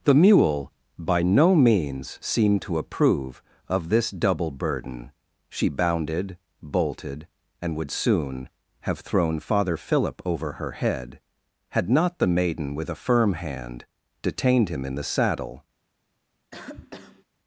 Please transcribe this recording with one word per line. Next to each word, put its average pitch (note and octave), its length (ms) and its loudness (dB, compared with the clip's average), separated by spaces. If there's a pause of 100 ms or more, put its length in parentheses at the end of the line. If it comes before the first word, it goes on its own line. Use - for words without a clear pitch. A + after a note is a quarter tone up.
The C#3 120 6
mule A2+ 560 6 (260)
by F2 240 0
no A#2+ 320 4
means F2 680 2
seemed G#2 420 2
to E2+ 160 -2
approve D2+ 640 0 (240)
of E2+ 220 -2
this A2+ 220 0
double F2 420 -2
burden; C2 580 -6 (380)
she - 200 -2
bounded, E2+ 680 -2 (260)
bolted, D2+ 640 -4 (340)
and E2+ 140 -2
would D2+ 160 -4
soon C#2 580 -2 (340)
have F#2 180 -4
thrown D#2+ 400 0
Father F#2 360 0
Philip A#2 480 -2
over D#2 280 -4
her C#2+ 180 -6
head, C2 480 -6 (520)
had F#2+ 200 -2
not E3 280 2
the G2 100 2
maiden E2 480 0
with D#2 120 -4
a E2 60 -6
firm A#2 380 2
hand C2 540 -8 (360)
detained A#2+ 460 2
him C#2 160 -4
in C2+ 100 -4
the C#2+ 80 -4
saddle. D2 640 -4 (1800)